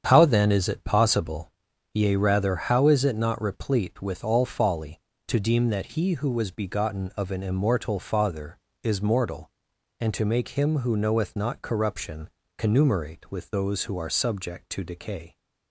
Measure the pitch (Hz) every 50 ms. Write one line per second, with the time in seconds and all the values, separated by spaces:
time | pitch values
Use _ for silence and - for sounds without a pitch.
0 | - - 131 143 170 151 120 104 104 104 101 98 90 - - - _ - - 104
1 | 113 107 - 101 82 82 78 78 - _ _ _ _ _ _ _ _ _ _ 110
2 | 107 101 98 98 101 101 101 104 98 98 92 90 - - 120 127 139 151 151 131
3 | 127 139 113 110 113 113 113 - - 104 - _ - - 135 120 95 - _ -
4 | 95 98 92 - - 110 113 120 127 - - - 117 101 87 78 78 76 82 _
5 | _ _ _ _ _ - - 113 95 110 120 120 120 117 107 98 92 - - 156
6 | 170 190 175 123 139 139 120 117 110 95 - - 104 92 - 104 107 107 101 98
7 | 95 92 - - 98 92 95 92 95 92 92 95 98 110 123 117 - - 104 90
8 | - - - 107 107 101 82 78 73 76 - _ _ _ _ _ - 113 104 92
9 | 101 104 113 127 123 90 76 - - _ _ _ _ _ _ _ _ _ _ _
10 | 117 113 - - 110 104 113 123 120 - - 143 143 151 156 143 120 127 113 104
11 | 104 107 110 113 104 - _ 104 104 117 - - - - 120 107 110 107 - -
12 | - - 78 78 80 - _ _ _ _ _ - - 107 107 131 151 139 107 87
13 | 76 76 82 - - - 101 92 - _ - 98 98 98 101 95 - - 98 90
14 | 82 82 - - - 123 107 95 - 87 85 - _ _ - - 90 87 87 -
15 | - - 101 80 80 80 _ _ _ _ _ _ _ _